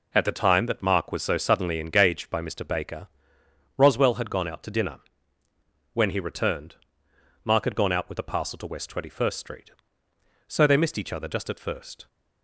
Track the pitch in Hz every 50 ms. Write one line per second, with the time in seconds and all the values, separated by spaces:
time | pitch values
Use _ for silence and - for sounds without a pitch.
0 | _ _ _ 104 92 104 98 - - 98 90 92 113 120 107 _ 95 95 92 87
1 | - - - 104 - - 90 82 - - 87 - 90 87 82 80 80 82 - 104
2 | 101 90 85 - - _ - 85 85 82 - - 87 - 87 80 76 - 80 78
3 | - - _ _ _ _ _ _ _ _ _ _ _ _ _ - 135 143 120 117
4 | 135 127 113 101 117 107 - 95 87 82 80 - - - 101 113 101 82 69 -
5 | _ _ _ _ _ _ _ _ _ _ _ _ _ _ _ _ _ _ _ 113
6 | 110 101 85 98 85 87 - - 113 104 87 73 76 80 - _ _ _ _ _
7 | _ _ _ _ _ _ _ _ _ 113 110 110 - - 101 - 104 95 90 90
8 | - - 90 - - - - 87 80 - - 80 - 85 80 76 - - - -
9 | 80 80 - - 123 117 - - - - - - _ - _ _ _ _ _ _
10 | _ _ _ _ _ _ _ _ _ _ - - 151 139 143 147 165 - - 113
11 | 92 - 90 80 76 80 - 110 - - 104 - - 90 80 - - - - _
12 | - _ _ _ _ _ _ _